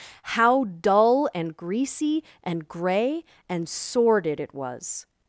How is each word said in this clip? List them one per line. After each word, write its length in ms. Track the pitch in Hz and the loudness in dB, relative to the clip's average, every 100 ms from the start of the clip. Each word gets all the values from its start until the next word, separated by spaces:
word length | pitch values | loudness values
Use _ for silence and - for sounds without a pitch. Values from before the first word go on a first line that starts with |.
| - - | -20 -18
How 420 | - 233 233 262 | -6 2 4 4
dull 640 | 226 165 202 202 226 262 294 | 0 -2 2 6 6 4 2
and 200 | 175 165 | -2 -6
greasy 680 | 156 175 214 269 - 302 311 - _ | -6 -6 -4 -4 -2 -2 -2 -6 _
and 240 | - 170 151 | -8 -8 -8
grey 560 | 170 180 190 247 320 - _ - | -4 0 0 0 -4 -10 _ -8
and 180 | 180 165 | -6 -6
sordid 720 | - - 247 233 214 160 143 | -10 -4 2 4 2 0 -6
it 140 | 147 | -8
was! 520 | 139 127 123 - - - _ | -8 -10 -10 -12 -14 -16 _